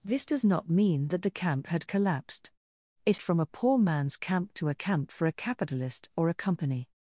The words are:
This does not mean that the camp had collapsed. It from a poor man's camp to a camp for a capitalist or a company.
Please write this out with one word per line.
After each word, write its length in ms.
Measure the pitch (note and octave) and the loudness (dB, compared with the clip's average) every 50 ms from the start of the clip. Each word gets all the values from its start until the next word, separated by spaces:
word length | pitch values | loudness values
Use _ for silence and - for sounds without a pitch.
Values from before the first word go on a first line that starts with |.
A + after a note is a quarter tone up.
| - | -2
This 220 | G3 A#3+ C#4 - | -2 -2 -2 0
does 180 | - D4 C#4 A3+ | 0 0 2 4
not 260 | G3+ F#3 D#3 - E3 | 4 4 2 2 2
mean 400 | E3 F#3 G#3+ G3+ D#3+ C#3 C#3+ D3 | 2 4 4 4 4 2 0 0
that 120 | F3 F3+ | -2 -2
the 80 | - G3+ | -2 -4
camp 380 | _ - F#3 F3 C#3+ C3+ - | _ -2 -2 0 0 -2 -2
had 200 | - E3 E3+ - | -2 -4 -4 -2
collapsed. 640 | - - G3 G3+ G3 D#3+ C3+ - - - - - - _ _ _ _ _ _ _ _ _ _ _ | -2 0 0 2 2 0 -2 -4 -8 -10 -10 -10 -14 _ _ _ _ _ _ _ _ _ _ _
It 120 | G#3+ G3+ - | 0 0 0
from 200 | - - F3 E3+ | 0 0 2 2
a 60 | D#3 | 0
poor 320 | - - - - B3 C4+ | -2 -4 0 2 2 4
man's 380 | B3+ G#3+ F3 D#3 D3 C#3+ C#3+ - | 4 4 4 2 2 0 -2 -4
camp 380 | - - - F#3 F3+ F3+ G3+ _ | -6 -4 -2 -2 -2 -2 -4 _
to 140 | - D#3+ D3+ | -4 -2 -2
a 60 | C#3+ | -2
camp 340 | - - G3+ G3 D3+ C#3 - | -2 -2 -2 0 0 -2 -4
for 160 | - - E3 | -4 0 0
a 60 | D#3+ | 0
capitalist 800 | - - - A#3 B3 - G3+ D3+ C3+ B2+ B2+ B2+ - - - - _ | 0 -2 -6 -6 -4 -4 -4 -4 -2 -4 -4 -4 -6 -8 -12 -8 _
or 120 | - E3 | 0 0
a 60 | E3 E3+ | 0 0
company. 560 | - - G3 F3 - D#3 C3+ C3 B2 B2+ _ _ _ _ _ | 0 0 -2 0 0 0 -2 -2 -4 -6 _ _ _ _ _